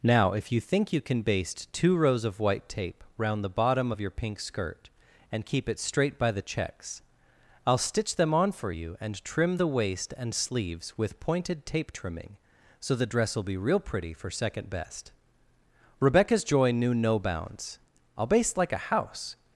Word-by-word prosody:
Now 120 -2 +6
if 105 -1 -4
you 120 - +3
think 195 - +1
you 160 -4 +2
can 130 -4 -1
baste 95 -5 -1
two 175 +3 +5
rows 130 -8 +4
of 110 -3 -3
white 100 -2 +1
tape - - -7
round 105 -2 -1
the 100 - -3
bottom 125 +5 +2
of 110 -1 -4
your 100 -2 -3
pink 105 +2 -7
skirt - - -7 0.4
and 110 -1 -4
keep 135 -4 -2
it 115 - -2
straight 140 0 +1
by 120 -3 +3
the 100 -2 -4
checks, - - -6 0.7
I'll 125 +1 +6
stitch 215 - 0
them 160 -3 +3
on 185 +5 +4
for 105 - -6
you 85 +1 -8
and 105 -2 -7
trim 175 +3 +1
the 180 -1 +3
waist 105 - -1
and 115 -4 -5
sleeves 90 -8 -2
with 110 -2 -3
pointed 175 -2 -2
tape 155 0 -3
trimming, 95 +3 -10 0.4
so 135 - 0
the 125 0 0
dress'll 110 -1 0
be 95 0 -4
real 155 - +2
pretty 85 - -6
for - - -10
second - - -4
best." - - -8 0.9
Rebecca's 190 - +6
joy 130 -4 +5
knew 120 +1 +2
no 110 -2 +3
bounds. 90 -5 -5 0.4
"I'll - - 0
baste 225 -1 +4
like 180 - +2
a - - -3
house - - -1
120 Hz, 185 wpm, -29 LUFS, 105-155 Hz, 0.9 s, Now